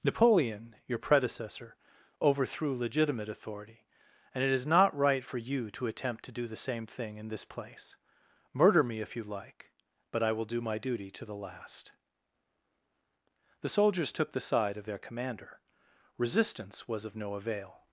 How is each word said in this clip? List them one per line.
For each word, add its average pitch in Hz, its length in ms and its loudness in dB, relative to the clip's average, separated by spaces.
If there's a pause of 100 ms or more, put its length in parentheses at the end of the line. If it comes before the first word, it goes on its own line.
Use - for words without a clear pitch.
Napoleon, 135 720 4 (120)
your 120 100 0
predecessor, 120 760 2 (480)
overthrew 139 520 2
legitimate 120 540 0
authority, 104 560 -10 (480)
and 131 100 0
it 135 60 2
is 131 160 2
not 170 320 6
right 139 260 4
for - 160 -8
you 120 340 -4
to 123 160 -4
attempt 117 360 -4
to - 80 -12
do 120 160 -4
the 110 80 -8
same 113 320 -4
thing 107 300 -8
in 107 100 -10
this 107 160 -6
place. - 540 -12 (560)
Murder 170 280 8
me 117 200 0
if - 160 -6
you 110 80 -6
like, 104 480 -12 (400)
but 110 100 2
I 110 80 4
will 113 140 -2
do 117 160 -2
my 113 160 -2
duty 104 340 -4
to - 140 -10
the 104 100 -10
last." 92 560 -12 (1700)
The 139 60 -4
soldiers 180 460 4
took - 180 -2
the - 80 -2
side 107 380 0
of 101 80 -10
their 101 140 -6
commander. 120 600 -8 (580)
Resistance 120 680 0
was 107 180 -4
of 104 120 -8
no 101 180 -4
avail. 101 460 -6 (120)